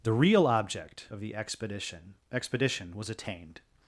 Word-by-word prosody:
The 110 -1 +2
real 170 - +8
object 110 -4 -1
of 105 - -12
the 105 +1 -9
expedition 100 -4 -7 0.2
expedition 125 -7 -1
was 110 +1 -7
attained. 85 -7 -10
110 Hz, 140 wpm, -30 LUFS, 100-120 Hz, 0.2 s, real